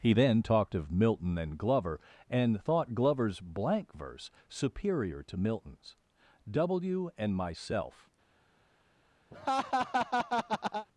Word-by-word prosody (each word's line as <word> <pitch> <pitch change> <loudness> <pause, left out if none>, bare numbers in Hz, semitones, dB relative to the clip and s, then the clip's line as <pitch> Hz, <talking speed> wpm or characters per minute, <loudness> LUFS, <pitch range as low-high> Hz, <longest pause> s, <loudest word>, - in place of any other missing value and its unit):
He 115 -2 +6
then 115 -1 +6
talked 110 -2 +3
of 80 -6 -3
Milton 90 -2 +2
and 80 -2 -5
Glover, - - +1 0.3
and 120 -5 +2
thought 155 0 +1
Glover's 120 -5 +2
blank 100 - -2
verse - - -12 0.2
superior 130 - -2
to 95 - -12
Milton's. 110 +3 -4 0.5
W 185 - 0
and 105 -3 -1
myself 90 -3 -5
110 Hz, 100 wpm, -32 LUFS, 95-145 Hz, 0.5 s, He